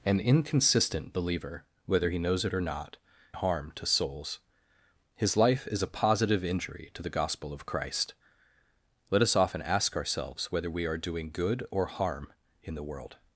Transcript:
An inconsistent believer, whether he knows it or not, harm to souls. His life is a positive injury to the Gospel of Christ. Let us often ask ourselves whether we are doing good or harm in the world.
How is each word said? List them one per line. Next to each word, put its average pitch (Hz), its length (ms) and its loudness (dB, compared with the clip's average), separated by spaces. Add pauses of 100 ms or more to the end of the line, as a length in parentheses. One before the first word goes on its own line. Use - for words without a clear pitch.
An 98 160 4
inconsistent 123 920 4
believer, 87 500 -2 (220)
whether 87 240 4
he 87 80 0
knows 87 260 0
it 95 120 -2
or 92 60 0
not, 73 360 -6 (320)
harm 80 460 -2
to - 100 -8
souls. 71 540 -2 (720)
His - 220 2
life 123 320 4
is 98 140 -2
a 92 100 -2
positive 107 520 2
injury - 500 -4
to - 80 -10
the - 80 -4
Gospel 76 420 -2
of 71 140 -12
Christ. - 480 -4 (960)
Let 101 120 4
us 107 140 2
often 90 260 2
ask - 320 0
ourselves 71 560 -4
whether 85 200 -2
we 82 160 -2
are 80 120 -2
doing 82 340 -6
good 104 380 -2
or 92 160 0
harm 76 460 -4 (320)
in 82 100 -8
the 76 80 -6
world. 71 340 -10 (180)